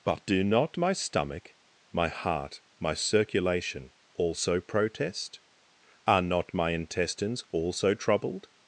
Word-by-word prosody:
But - - -1
do 95 -1 +3
not 120 - +3
my 175 +2 +3
stomach, 70 - -3 0.4
my - - +1
heart, 70 0 -4 0.2
my - - -1
circulation 90 -10 +1 0.2
also 85 +1 +1
protest? 110 +4 -2 0.7
Are 95 - +7
not 90 0 -1
my 85 -2 +2
intestines 90 +7 -2
also 90 +2 +1
troubled? - - 0
90 Hz, 120 wpm, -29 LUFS, 85-105 Hz, 0.7 s, Are